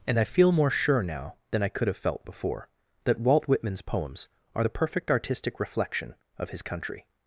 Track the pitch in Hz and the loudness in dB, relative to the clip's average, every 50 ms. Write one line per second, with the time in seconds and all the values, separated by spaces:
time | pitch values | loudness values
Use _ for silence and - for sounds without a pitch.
0 | _ - 123 117 110 - - - 180 180 180 160 147 139 - - - - 139 123 | _ 2 2 2 2 2 6 6 6 6 6 4 4 2 2 0 2 2 2 2
1 | 98 87 78 69 65 76 - _ _ _ - 107 101 98 _ - - 101 92 - | 2 -2 -4 -6 -8 -10 -14 _ _ _ -2 0 0 0 _ 0 -2 -2 -2 0
2 | - 90 73 - _ - - - - 90 65 52 - _ _ _ _ _ _ _ | -2 -4 -4 -4 _ -14 -12 -4 -4 -4 -4 -4 -8 _ _ _ _ _ _ _
3 | _ 135 113 - 117 123 139 156 - - 135 - - 104 98 - - - - 98 | _ -2 0 2 4 4 4 4 4 2 0 0 0 -4 -6 -6 -6 -4 -2 -2
4 | 78 67 - - - _ _ _ _ _ _ - 117 110 _ - 165 151 - 180 | -2 -4 -8 -12 -14 _ _ _ _ _ _ -2 -2 -2 _ -2 -4 -2 -2 -6
5 | - - 143 120 - - 127 - - 120 - - 107 - - 113 101 - - - | -2 0 -2 0 0 -4 -6 -4 -4 -6 -4 -4 -6 -4 -2 -4 -2 -2 -4 -8
6 | - 58 - _ _ _ _ - - - - 90 - - 87 85 80 - - - | -8 -8 -14 _ _ _ _ -10 -8 -6 -6 -10 -8 -6 -8 -8 -8 -8 -10 -12
7 | _ _ _ _ _ | _ _ _ _ _